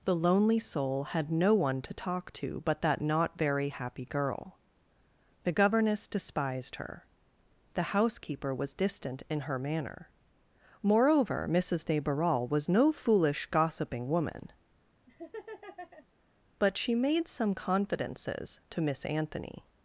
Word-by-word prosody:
The 185 - +2
lonely 195 +7 +4
soul 135 -10 -2
had 160 -1 -3
no 180 +6 +5
one 135 -10 +2
to - - -8
talk 180 -1 -5
to - - -6
but 155 -2 0
that 150 -4 +2
not 155 +2 +1
very 140 -2 +1
happy 125 -2 -8
girl. 145 +8 -4 0.9
The 175 - +1
governess 210 +3 +3
despised 135 -10 -3
her. - - -11 0.7
The 175 - -2
housekeeper 200 - 0
was 140 +1 -4
distant 165 -7 -3
in 150 -1 -2
her 135 -2 -4
manner. 150 +4 -5 0.7
Moreover 240 +5 +4
Missus 175 -1 +1
de 155 -2 +1
Barral 145 -3 0
was 150 +3 0
no 265 - +6
foolish 185 - +2
gossiping 155 -6 0
woman. 170 +3 -2 2.1
But 200 -1 +3
she 240 - +1
made 295 +8 +2
some 215 -6 0
confidences 195 +2 -3
to - - -5
Miss 140 -4 -1
Anthony. 155 0 -5
165 Hz, 130 wpm, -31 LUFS, 145-200 Hz, 2.1 s, no